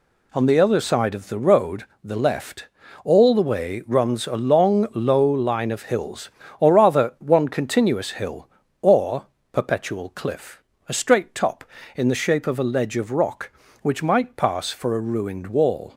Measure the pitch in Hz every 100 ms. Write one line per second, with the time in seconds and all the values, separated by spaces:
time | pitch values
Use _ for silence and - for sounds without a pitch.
0 | _ _ _ 135 131 143 202 190 - 131
1 | 110 101 98 107 143 175 90 98 - _
2 | 104 107 139 80 - - - _ - -
3 | - 180 240 226 156 101 85 101 - 127
4 | 120 117 - 117 127 156 185 202 208 117
5 | 120 135 143 139 120 117 113 110 - 117
6 | 76 - - _ - - 156 185 208 147
7 | 120 _ 143 165 147 - 135 - 220 104
8 | 95 - 95 73 - _ _ _ 185 160
9 | 90 135 - _ _ - - 107 - 98
10 | 90 - - - - - _ _ - -
11 | - 233 - - - - - - - -
12 | 127 127 - 156 147 131 127 127 113 117
13 | 107 139 120 - - _ _ _ 147 135
14 | 160 220 247 - 113 90 - - 123 113
15 | 113 117 101 95 92 123 147 87 -